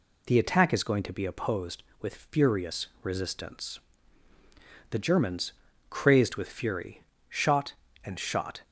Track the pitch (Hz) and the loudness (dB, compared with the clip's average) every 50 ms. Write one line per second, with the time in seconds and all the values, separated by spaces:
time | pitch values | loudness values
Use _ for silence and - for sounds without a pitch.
0 | _ _ _ _ _ - 123 117 107 - - - 180 156 - 104 - - 107 104 | _ _ _ _ _ 4 4 4 4 4 4 4 4 4 4 -2 0 -2 -2 -2
1 | 95 - 92 - 98 90 - - - - 113 98 90 87 - - _ _ _ _ | -2 -4 -6 -6 -6 -6 -6 -4 -4 -2 -2 -2 -4 -8 -12 -14 _ _ _ _
2 | - 101 - - - _ - 151 143 131 107 95 87 82 - - - - _ _ | -10 -10 -10 -10 -20 _ 2 4 4 4 4 0 -2 -4 -8 -8 -10 -10 _ _
3 | - 92 92 92 92 - - - 87 - - - - - - - _ _ _ _ | -6 -4 -4 -2 -4 -6 -6 -10 -10 -12 -12 -12 -14 -14 -14 -16 _ _ _ _
4 | _ _ _ _ _ _ _ _ _ - _ - - - - - - _ - 110 | _ _ _ _ _ _ _ _ _ -20 _ -20 -20 -20 -20 -20 -12 _ -6 -4
5 | - - 175 185 127 92 90 90 - - - _ _ _ _ _ _ _ - - | 0 2 2 4 2 0 -2 -6 -8 -10 -10 _ _ _ _ _ _ _ -12 2
6 | - 143 139 131 117 - - - 92 - - - - 110 95 87 - - - - | 6 6 8 8 6 4 0 -6 -8 -8 -8 -6 -6 -4 -4 -4 -8 -10 -14 -20
7 | _ _ _ _ _ _ - - - 160 147 143 139 - - _ _ _ _ - | _ _ _ _ _ _ -8 -2 2 2 2 2 0 -4 -16 _ _ _ _ -14
8 | - 104 95 82 - - - 104 - - - - - _ | -10 -10 -8 -8 -8 -4 -4 -4 -4 -4 -12 -14 -18 _